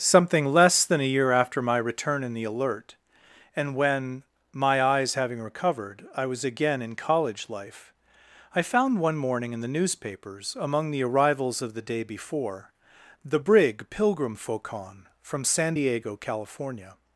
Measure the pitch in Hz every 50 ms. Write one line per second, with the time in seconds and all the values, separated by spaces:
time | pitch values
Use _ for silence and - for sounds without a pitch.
0 | - - - 180 180 175 - 156 143 139 139 170 175 180 - - - - 180 147
1 | 135 135 131 135 135 131 123 123 127 123 - 143 123 120 120 120 113 120 113 -
2 | - 151 147 139 135 120 117 113 113 110 107 120 135 131 107 107 - - - _
3 | _ _ _ _ _ _ - - - _ _ 156 147 143 135 127 143 143 139 135
4 | 131 131 127 131 - _ _ _ _ _ - 135 135 135 135 135 131 135 139 139
5 | 131 123 - 135 127 120 123 117 113 107 _ - - 180 156 120 101 98 101 101
6 | - - - 139 131 131 127 120 - 135 117 113 151 151 143 131 120 113 113 -
7 | - - 160 165 160 123 104 - - - 113 98 101 95 - - - - _ _
8 | _ _ _ _ - _ - - - _ - 180 170 - - 247 254 269 247 190
9 | 160 160 156 151 135 127 127 120 120 120 120 117 117 120 139 160 185 185 - _
10 | - 107 98 - - 101 98 98 101 - - 262 180 143 147 151 160 156 147 139
11 | 127 120 127 135 143 147 143 135 135 127 113 - 131 113 107 113 110 - 117 113
12 | 113 110 107 98 - - 160 151 127 104 95 95 - - _ _ _ _ - -
13 | - - - _ _ 143 156 147 135 175 220 214 170 127 104 - - _ - -
14 | 214 208 196 151 143 117 107 - - - 113 107 - - - 104 95 95 98 98
15 | 95 _ _ _ _ - - 143 131 - - - 160 160 165 151 143 131 120 117
16 | 110 110 104 - - - 113 107 104 - - - 143 135 127 107 92 95 95 _
17 | _ _ _